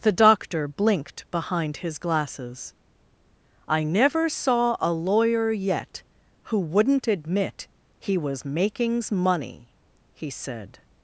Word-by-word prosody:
The 215 - +4
doctor 195 -7 +5
blinked 180 +1 -1
behind 165 -3 -3
his 165 -4 -6
glasses. 145 -7 -4 0.9
"I 155 0 +1
never 280 - +3
saw 240 -4 +1
a 170 - +1
lawyer 225 +6 +2
yet 195 -3 -3 0.4
who 220 - -1
wouldn't 210 - +2
admit 195 -2 -2 0.3
he 195 -2 -2
was 140 -5 -4
makings 215 - -1
money," 180 - -1 0.4
he 155 - -8
said. 120 -6 -9
185 Hz, 115 wpm, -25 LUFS, 155-220 Hz, 0.9 s, doctor